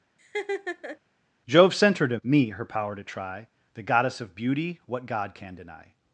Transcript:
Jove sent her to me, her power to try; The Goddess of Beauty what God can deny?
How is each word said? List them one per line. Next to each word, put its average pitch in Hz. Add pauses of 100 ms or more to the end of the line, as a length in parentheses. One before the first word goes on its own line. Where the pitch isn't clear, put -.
(1500)
Jove 170
sent 202
her 147
to 120
me, 127
her 101
power 104
to 101
try; 98 (280)
The 113
Goddess 123
of 95
Beauty 143
what 123
God 104
can 95
deny? 85 (200)